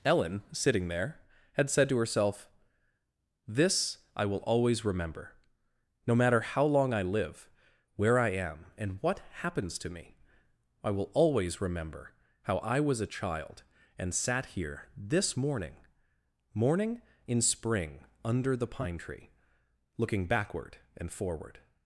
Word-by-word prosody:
Ellen, 100 +5 +3
sitting 130 - +2
there, 85 - -4 0.3
had 145 0 +2
said 140 -1 +6
to 130 - +2
herself: 105 -3 +1 1.0
"This 160 - +3 0.2
I 105 - +1
will 100 -1 -2
always 115 0 +3
remember. 90 -7 -4 0.7
No 120 - +5
matter 120 -1 +6
how 135 +5 +2
long 140 -3 +4
I 105 -3 +1
live, 100 +4 -3 0.5
where 115 +4 +5
I 120 -2 +4
am, 90 -2 -5
and 100 -3 -5
what 180 +4 +1
happens 95 - -5
to - - -7
me, 85 -2 -15 0.7
I - - -1
will 100 -1 -2
always 110 - +3
remember 85 -5 -6 0.3
how - - 0
I 120 +5 0
was 140 -5 +2
a 100 - -4
child, - - -6 0.4
and 90 -2 -4
sat 125 +3 0
here 75 -6 -7
this 170 - +1
morning 140 +1 -2 0.8
morning 180 - +1 0.3
in 120 -1 +1
spring 115 - +1 0.2
under 130 +3 +1
the 120 -1 -2
pine 85 -5 -6
tree, - - -13 0.7
looking 110 -5 -1
backward - - -2 0.2
and 85 -1 -9
forward. - - -7
115 Hz, 140 wpm, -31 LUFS, 95-130 Hz, 1.0 s, said